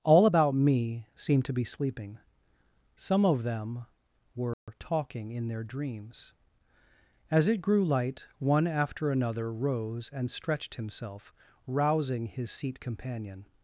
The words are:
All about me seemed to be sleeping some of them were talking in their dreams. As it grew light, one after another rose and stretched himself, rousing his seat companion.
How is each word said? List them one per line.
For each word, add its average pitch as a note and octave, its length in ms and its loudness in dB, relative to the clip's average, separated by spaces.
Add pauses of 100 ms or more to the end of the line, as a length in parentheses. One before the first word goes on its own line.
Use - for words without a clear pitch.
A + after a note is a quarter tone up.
All E3 220 8
about D#3+ 320 6
me A#2+ 580 2
seemed C3+ 320 2
to C3+ 80 -4
be A#2+ 120 0
sleeping A2 540 -6 (760)
some G3 300 2
of C#3 180 2
them A#2 420 -4 (500)
were A#2+ 420 -6
talking B2+ 540 -4
in A#2 160 -4
their A2+ 160 -4
dreams. A#2 720 -10 (960)
As D#3 160 4
it G#3+ 140 0
grew G3+ 240 2
light, C3 400 -2 (140)
one D3 280 2
after D3+ 420 -2
another A#2 440 0
rose A#2 600 -4
and B2+ 160 -4
stretched - 460 -4
himself, G#2+ 580 -10 (320)
rousing C3+ 600 0
his A#2 260 -6
seat - 320 -6
companion. A2 680 -8 (160)